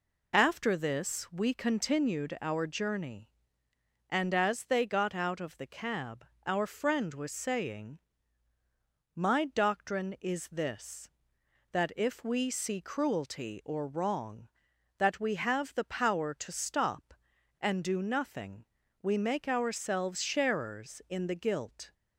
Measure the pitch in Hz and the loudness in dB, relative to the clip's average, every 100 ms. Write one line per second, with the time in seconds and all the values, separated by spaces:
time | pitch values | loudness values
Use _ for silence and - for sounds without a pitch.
0 | _ _ _ 190 269 - 233 180 156 139 | _ _ _ 6 6 4 0 2 0 0
1 | 185 - - 175 226 254 233 220 - 302 | -2 -8 -8 0 0 2 0 0 2 2
2 | 277 160 147 - 156 160 160 156 208 208 | 2 0 -2 -4 -2 0 -2 -2 -2 -2
3 | 151 107 110 _ _ _ _ _ _ _ | -4 -10 -16 _ _ _ _ _ _ _
4 | _ 185 185 185 185 240 - 247 240 196 | _ 0 4 4 4 2 2 2 4 2
5 | 208 185 180 180 170 - 135 - 226 208 | 2 0 -2 -2 -8 -8 -12 -6 -4 -4
6 | 127 117 - _ - 196 208 - 285 302 | -4 -10 -18 _ -2 0 -2 -2 0 0
7 | 185 143 147 - - 254 151 104 107 151 | -2 -4 -8 -4 -2 0 -2 -6 -10 -16
8 | _ _ _ _ _ _ _ _ _ _ | _ _ _ _ _ _ _ _ _ _
9 | _ - 185 262 311 233 208 208 - 196 | _ -2 2 4 2 4 2 2 -4 -4
10 | 190 196 185 175 - 165 151 107 - - | -4 -6 -4 -4 -4 -2 -2 -4 -12 -16
11 | - _ _ _ _ _ _ 180 170 - | -16 _ _ _ _ _ _ 0 0 0
12 | 226 - 226 247 254 - - 196 - - | -2 0 -2 0 0 -2 -2 -4 -4 0
13 | 302 185 139 - 117 107 - 151 147 147 | 2 2 -2 -6 -8 -8 -6 -4 -2 -2
14 | 190 185 110 110 117 _ _ _ _ _ | 0 0 -4 -12 -18 _ _ _ _ _
15 | 196 - 220 190 202 269 285 - - - | 2 2 -2 0 2 0 0 -4 -4 2
16 | 240 185 151 147 - - - 285 202 - | 2 4 0 -4 -8 -6 -2 2 2 0
17 | _ - _ _ _ _ 208 190 180 190 | _ -20 _ _ _ _ 0 0 0 0
18 | 202 262 285 - 98 98 - _ _ _ | 0 0 -2 -6 -10 -12 -18 _ _ _
19 | 190 208 214 285 - 247 233 214 - 190 | 0 2 2 0 0 0 0 -2 0 0
20 | 185 185 - 294 277 190 110 107 110 - | 0 -2 0 2 2 2 -2 -8 -12 -18
21 | - 185 180 175 226 180 110 - - _ | -6 -4 -2 0 0 0 -2 -12 -18 _
22 | _ | _